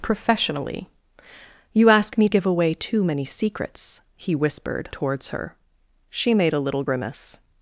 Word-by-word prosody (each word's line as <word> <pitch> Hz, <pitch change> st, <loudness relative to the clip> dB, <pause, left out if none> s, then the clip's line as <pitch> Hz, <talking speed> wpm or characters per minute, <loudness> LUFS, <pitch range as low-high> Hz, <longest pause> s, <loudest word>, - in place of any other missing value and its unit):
"Professionally?" 225 Hz, +1 st, -1 dB, 0.8 s
"You 225 Hz, +1 st, +7 dB
ask 215 Hz, +1 st, +6 dB
me 215 Hz, -1 st, +6 dB
give 205 Hz, -2 st, +2 dB
away 175 Hz, -3 st, +2 dB
too 215 Hz, +5 st, 0 dB
many 145 Hz, -6 st, -1 dB
secrets," 215 Hz, +9 st, -5 dB
he 180 Hz, -5 st, -3 dB
whispered, 150 Hz, 0 st, -3 dB
towards 135 Hz, -2 st, -4 dB
her. -, -, -8 dB, 0.5 s
She 240 Hz, -3 st, +1 dB
made 170 Hz, -7 st, +3 dB
a 145 Hz, -, +1 dB
little 140 Hz, 0 st, -2 dB
grimace. 130 Hz, -2 st, -5 dB
175 Hz, 140 wpm, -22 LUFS, 145-215 Hz, 0.8 s, You